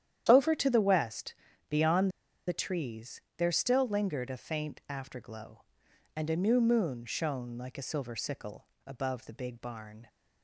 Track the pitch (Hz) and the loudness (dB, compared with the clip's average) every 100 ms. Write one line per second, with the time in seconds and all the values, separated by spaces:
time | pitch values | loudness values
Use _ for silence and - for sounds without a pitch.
0 | _ _ - 262 311 311 269 233 196 185 | _ _ 8 8 8 0 2 4 4 4
1 | 113 - - - _ _ _ 151 156 175 | 2 -6 -12 -16 _ _ _ 2 4 4
2 | 190 - _ _ - - - 180 135 110 | 2 -2 _ _ -6 -4 -4 -4 -4 -8
3 | 117 - _ - 175 170 - 254 254 208 | -12 -16 _ 0 0 2 2 2 2 0
4 | 202 147 123 127 - 156 151 - - 139 | 0 -2 -4 -8 -6 -4 -4 -8 -10 -8
5 | 131 127 - 110 107 110 _ _ _ _ | -8 -12 -10 -12 -12 -16 _ _ _ _
6 | _ - 156 165 196 247 233 240 170 120 | _ -6 -2 0 4 4 4 4 2 -4
7 | 120 - - 135 123 120 127 - - 147 | -8 -2 -2 -2 -6 -8 -8 -8 -4 -4
8 | 120 117 - 139 107 - _ _ - 131 | -4 -6 -6 -6 -8 -10 _ _ -16 -6
9 | 135 123 - 120 123 120 120 113 107 107 | -4 -4 -8 -8 -8 -8 -10 -10 -12 -16
10 | 113 _ _ _ | -20 _ _ _